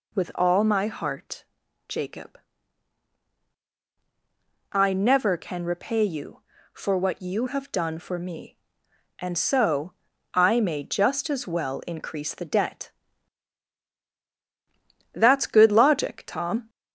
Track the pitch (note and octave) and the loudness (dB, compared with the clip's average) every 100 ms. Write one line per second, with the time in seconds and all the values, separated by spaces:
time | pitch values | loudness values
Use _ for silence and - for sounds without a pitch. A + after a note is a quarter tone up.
0 | _ - F3 - F3+ F#3 A3 G3+ G#3+ - | _ -4 -4 0 2 4 4 0 -2 -4
1 | D#3 C#3 _ - _ _ _ _ _ E3+ | -6 -6 _ -16 _ _ _ _ _ -6
2 | C#3 - - _ _ _ _ _ _ _ | -6 -10 -18 _ _ _ _ _ _ _
3 | _ _ _ _ _ _ _ _ _ _ | _ _ _ _ _ _ _ _ _ _
4 | _ _ _ _ _ _ _ G3 G3 F#3+ | _ _ _ _ _ _ _ 0 2 2
5 | G#3 C4+ A#3 E3+ - F3 F3 F3 - A3+ | 2 2 2 -2 -4 -6 -4 -6 -4 -2
6 | G#3 D#3 - - _ _ _ - - F#3 | 0 -2 -8 -16 _ _ _ -8 -2 0
7 | F#3 - F3+ G3 B3+ C#4 C#4 F#3 E3 D#3+ | 0 -2 -4 -4 -2 -4 -4 -4 -4 -6
8 | - F3 F3+ D#3 A2 _ _ _ _ _ | -8 -6 -6 -8 -12 _ _ _ _ _
9 | _ - F3+ F3 - C4+ G3 C#3+ E3+ _ | _ -10 -6 -4 0 2 2 0 -4 _
10 | _ _ _ - F3+ A#3+ G3+ D3+ C#3+ - | _ _ _ 2 4 4 0 -2 -4 2
11 | G#3 C#4 - C4+ - E3+ C#3 C3+ - E3 | 2 2 -4 -6 -2 -2 -2 -4 -6 -8
12 | - D3+ D3 - D#3+ G#3 F3 - - _ | -8 -8 -8 -8 0 0 0 -6 -20 _
13 | _ _ _ _ _ _ _ _ _ _ | _ _ _ _ _ _ _ _ _ _
14 | _ _ _ _ _ _ _ _ _ _ | _ _ _ _ _ _ _ _ _ _
15 | _ - A3+ C#4 - A3 A3 G#3+ C#4 D4+ | _ 2 4 4 4 6 8 8 4 4
16 | - - - E3 E3+ A3 A3 _ _ | -2 -8 -10 -6 -2 -4 -6 _ _